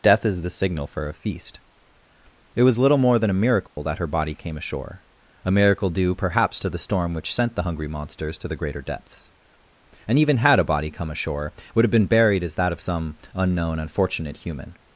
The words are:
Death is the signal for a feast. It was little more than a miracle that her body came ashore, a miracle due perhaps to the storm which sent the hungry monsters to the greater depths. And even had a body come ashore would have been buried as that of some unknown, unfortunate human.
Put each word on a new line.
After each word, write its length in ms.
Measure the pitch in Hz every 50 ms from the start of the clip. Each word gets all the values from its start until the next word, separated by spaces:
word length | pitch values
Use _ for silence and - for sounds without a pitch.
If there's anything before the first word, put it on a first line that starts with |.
Death 240 | - 104 101 110 -
is 160 | 110 95 90
the 80 | 82 90
signal 380 | - - 92 92 90 76 71
for 200 | - - 76 76
a 60 | 73 76
feast. 460 | - - 107 80 - - - - - _ _ _ _ _ _ _ _ _ _ _ _ _ - _ _ _ _ _
It 80 | 120 123
was 160 | 131 117 117
little 180 | 127 139 147
more 220 | 139 131 123 123 113
than 100 | 110 101
a 60 | 95
miracle 480 | 95 107 123 120 98 - - _ 76 76
that 160 | 80 76 80
her 80 | 90
body 260 | 76 76 80 78 76 73
came 240 | - - 87 78
ashore, 460 | 78 - - - 67 - - 87 - _ _ _ _ _ _ _ _ -
a 60 | 92
miracle 400 | 95 101 101 101 101 - 104 92
due 240 | 82 95 92 90 92
perhaps 420 | - 98 90 85 117 110 - - -
to 120 | - 95
the 80 | 82 87
storm 340 | - - 107 92 87 85 85
which 200 | 80 - - -
sent 220 | - 120 117 -
the 80 | -
hungry 260 | 82 90 82 76 78
monsters 500 | 73 78 76 73 73 - - 80 76 80
to 100 | - -
the 80 | 76 80
greater 260 | 73 80 73 67 71
depths. 480 | 69 - 69 - _ _ - - - - _ _ _ _ _ _ _ _ _ _ _ _ - - -
And 100 | - 156
even 200 | 151 156 143 143
had 200 | 117 120 143 135
a 60 | 98 82
body 260 | - 78 73 73 78
come 200 | - - 85 78
ashore 420 | 78 - - 82 73 73 73 73 - - - - -
would 100 | 113 113
have 80 | 107
been 140 | 101 110 101
buried 380 | - 113 113 113 107 101 92 87
as 120 | 82 -
that 160 | - 90 90 85
of 60 | -
some 380 | - 92 87 82 82 78 73 _ - - -
unknown, 460 | 92 92 92 90 87 85 82 80 80
unfortunate 580 | 78 76 - - 95 92 - - 82 76 69
human. 400 | - - 87 78 67 67 - 87 _ _ _ _